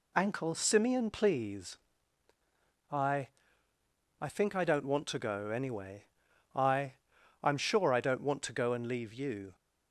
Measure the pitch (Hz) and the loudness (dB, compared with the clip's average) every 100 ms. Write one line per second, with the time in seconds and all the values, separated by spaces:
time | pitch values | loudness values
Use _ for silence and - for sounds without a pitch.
0 | _ - 196 - 160 160 - 214 233 254 | _ 0 2 0 -4 0 2 4 4 0
1 | 220 - 208 143 104 101 87 - _ _ | -2 2 2 2 -2 -8 -12 -18 _ _
2 | _ _ _ _ _ _ _ _ _ 143 | _ _ _ _ _ _ _ _ _ -2
3 | 139 143 127 _ _ _ _ _ _ _ | 0 -2 -4 _ _ _ _ _ _ _
4 | _ _ 147 - 208 190 170 147 139 143 | _ _ -8 0 0 2 2 2 2 -2
5 | - 131 113 101 104 113 135 110 95 101 | 0 -4 -2 -4 -2 -2 -2 -6 -8 -14
6 | _ _ _ _ _ - 135 135 139 - | _ _ _ _ _ 2 2 2 -2 -12
7 | _ _ _ _ 147 143 - 220 170 123 | _ _ _ _ 0 2 2 2 4 4
8 | 135 131 135 139 - 117 123 120 120 123 | 2 0 -2 -4 -4 -2 -2 -2 -2 -4
9 | 113 113 143 104 95 - _ _ _ | -6 -6 -6 -6 -8 -16 _ _ _